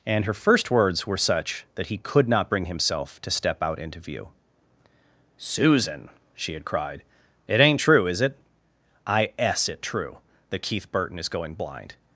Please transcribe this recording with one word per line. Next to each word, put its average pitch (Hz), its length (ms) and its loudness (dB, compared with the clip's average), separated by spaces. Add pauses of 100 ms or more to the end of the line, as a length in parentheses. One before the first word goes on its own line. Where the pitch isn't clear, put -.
And 107 200 2
her 104 80 -2
first - 380 2
words 98 340 4
were 98 120 -2
such - 480 -2 (100)
that 92 120 -4
he 104 100 -4
could 135 300 2
not 110 220 2
bring 95 160 0
himself 82 560 -4
to - 80 -10
step - 320 -2
out 80 160 -2
into 80 220 -12
view. 65 300 -12 (1080)
"Susan," 113 720 0 (240)
she - 200 -8
had 78 120 -10
cried, 73 380 -4 (440)
"it 104 120 2
ain't 147 200 6
true, 127 280 6
is 90 120 -2
it? 135 180 0 (680)
I 107 320 0
S 107 320 0
it 76 140 -10
true 78 340 -6 (320)
that 95 140 -6
Keith - 280 -6
Burton 92 280 -4
is 78 100 -8
going 82 240 -6
BLIND? 69 440 -12 (180)